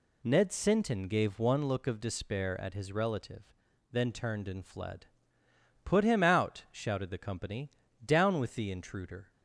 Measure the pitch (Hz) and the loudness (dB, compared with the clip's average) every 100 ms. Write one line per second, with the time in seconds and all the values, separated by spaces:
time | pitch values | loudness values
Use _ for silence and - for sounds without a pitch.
0 | _ _ 117 147 202 - 202 220 - 104 | _ _ 2 4 4 2 2 2 2 -4
1 | 95 107 107 98 113 139 143 127 - 110 | 0 2 2 2 2 2 2 0 -2 -4
2 | 113 - - 101 95 92 98 104 95 101 | -6 -6 -4 -2 -2 -4 -6 -8 -6 -2
3 | 113 104 - 113 - _ _ _ _ 123 | -2 -2 -8 -16 -18 _ _ _ _ -2
4 | 123 107 117 107 98 95 - 95 92 92 | -2 -2 -4 -4 -6 -8 -10 -10 -10 -10
5 | - _ _ _ _ _ _ _ - 185 | -18 _ _ _ _ _ _ _ 2 4
6 | 214 226 170 175 98 - - - - 98 | 4 4 6 6 2 -6 -20 -8 -4 -4
7 | 92 90 - 92 92 110 143 _ _ _ | -4 -8 -6 -6 -6 -8 -10 _ _ _
8 | 110 156 196 175 120 - 104 92 - 101 | 2 4 4 2 -2 -2 -4 -6 -8 -10
9 | 90 90 - _ | -10 -12 -16 _